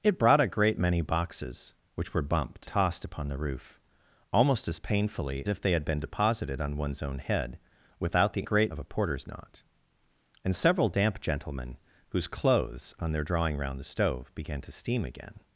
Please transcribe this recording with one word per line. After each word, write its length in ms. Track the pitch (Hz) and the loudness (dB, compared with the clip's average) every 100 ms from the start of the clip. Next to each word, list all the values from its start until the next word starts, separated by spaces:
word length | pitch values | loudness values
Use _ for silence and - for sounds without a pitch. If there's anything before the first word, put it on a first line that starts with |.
It 140 | 214 - | 2 4
brought 240 | 117 147 | 6 6
a 60 | 113 | 4
great 320 | - 107 98 | 4 4 4
many 220 | 90 87 | 4 4
boxes, 720 | 82 82 85 - 67 60 - _ _ | 2 0 0 -4 -6 -8 -10 _ _
which 180 | - 90 | -6 -2
were 120 | 85 | -2
bumped 460 | 73 85 65 - - | 2 0 0 -8 -4
tossed 380 | - 92 - | 0 0 0
upon 240 | - - 71 | -8 -6 -6
the 100 | 69 | -2
roof, 400 | 76 65 - - _ _ _ _ _ | -4 -4 -10 -20 _ _ _ _ _
almost 340 | 98 139 127 - | 4 4 2 -2
as 140 | 82 | -4
painfully 640 | - 104 104 - 71 69 69 | -2 0 0 -2 -4 -2 -2
if 120 | 104 | 0
they 120 | 98 | 2
had 120 | 85 | 2
been 160 | 76 76 | 0 -2
deposited 640 | 71 - 107 117 71 67 | -4 0 0 0 -4 -4
on 160 | 73 73 | -4 -2
one's 240 | 71 71 | -4 -4
own 160 | 71 69 | -4 -6
head, 400 | - 98 60 - _ _ _ _ | -2 -2 -2 -10 _ _ _ _
without 360 | 90 90 101 | 0 2 2
the 120 | 104 | 0
great 320 | - 104 110 | 0 2 2
of 120 | 76 | -2
a 60 | |
porter's 420 | 73 - 92 67 - | -6 -2 -2 -2 -6
knot; 360 | - - - _ _ _ _ _ _ _ _ | -14 -18 -20 _ _ _ _ _ _ _ _
and 100 | 95 | -2
several 320 | 92 165 185 117 | 4 4 4 2
damp 320 | 98 107 - | 4 2 0
gentlemen, 580 | - 71 - 69 62 60 _ _ _ | -2 -2 -4 -6 -8 -12 _ _ _
whose 180 | 92 - | -2 -2
clothes, 680 | - 135 117 58 62 - - | 0 2 2 0 -6 -12 -4
on 100 | 82 | -2
their 140 | 78 | 0
drawing 320 | 73 87 82 73 | 0 0 0 0
round 240 | 69 67 | -4 -6
the 100 | 67 | -8
stove, 420 | - 98 64 64 | 0 0 0 -8
began 280 | - 78 73 | -10 -6 -8
to 100 | - | -6
steam 320 | - - 120 | -8 -4 -2
again. 340 | 69 - - - _ | -4 -8 -16 -18 _